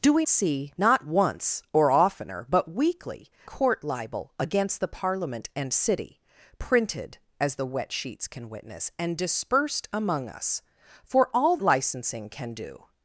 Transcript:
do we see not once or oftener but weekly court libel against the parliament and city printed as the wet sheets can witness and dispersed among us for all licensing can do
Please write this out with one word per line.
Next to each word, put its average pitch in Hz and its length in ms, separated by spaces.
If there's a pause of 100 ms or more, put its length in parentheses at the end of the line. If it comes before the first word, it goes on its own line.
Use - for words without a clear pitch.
do 285 120
we 320 140
see 143 520
not 226 260
once 151 560 (100)
or 151 200
oftener 123 580
but 165 220
weekly 202 580 (180)
court - 380
libel 117 540
against 196 440
the 190 60
parliament 180 680
and 139 160
city - 480 (380)
printed 220 600 (220)
as 139 160
the 135 120
wet 127 240
sheets - 360
can 117 220
witness 107 480
and 170 180
dispersed 247 800
among 180 340
us - 360 (420)
for 254 300
all 302 260
licensing 131 680
can 117 240
do 82 340 (180)